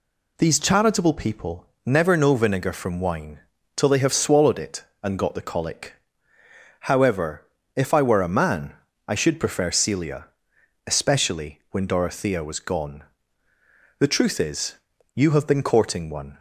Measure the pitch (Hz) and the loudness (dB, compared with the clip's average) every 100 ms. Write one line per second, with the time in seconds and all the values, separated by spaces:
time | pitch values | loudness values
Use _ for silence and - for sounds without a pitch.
0 | _ _ _ _ 165 151 - 196 220 208 | _ _ _ _ 2 2 2 2 2 2
1 | 170 151 110 - 87 85 _ _ - 143 | 0 0 -4 -6 -8 -10 _ _ 0 2
2 | 175 170 143 131 110 95 90 - 95 90 | 4 4 4 4 2 0 -4 -6 -6 -4
3 | 92 80 78 76 _ _ _ - 143 139 | -4 -4 -10 -18 _ _ _ -2 2 2
4 | 131 - - 147 147 95 76 - _ _ | 2 0 2 4 4 2 -8 -14 _ _
5 | 101 95 98 85 - 87 80 - - _ | -6 -2 -4 -4 -6 -6 -6 -10 -18 _
6 | _ _ _ _ _ - - _ - 135 | _ _ _ _ _ -20 -20 _ 0 2
7 | 131 95 80 78 _ _ _ - 135 156 | 2 2 -6 -8 _ _ _ -4 0 2
8 | 131 104 87 104 175 90 73 - _ _ | 4 2 2 0 0 -2 -6 -14 _ _
9 | - 107 165 156 - - 87 - - 98 | -6 0 0 0 -4 -2 -2 -2 -2 -2
10 | 80 67 - _ _ _ _ _ - - | -6 -10 -14 _ _ _ _ _ -4 -2
11 | - 139 - 82 73 - _ 98 95 90 | 0 0 0 -4 -8 -14 _ -6 -2 -2
12 | 87 - 107 90 76 80 - 87 73 73 | -2 -4 -4 -4 -6 -10 -4 -4 -4 -12
13 | - _ _ _ _ _ _ _ _ _ | -20 _ _ _ _ _ _ _ _ _
14 | 143 - 247 - 78 73 - - _ _ | 0 2 0 0 -4 -4 -10 -10 _ _
15 | _ - 151 147 147 139 - 117 104 90 | _ 0 4 4 2 0 4 2 2 -4
16 | 80 73 71 71 | -8 -10 -12 -16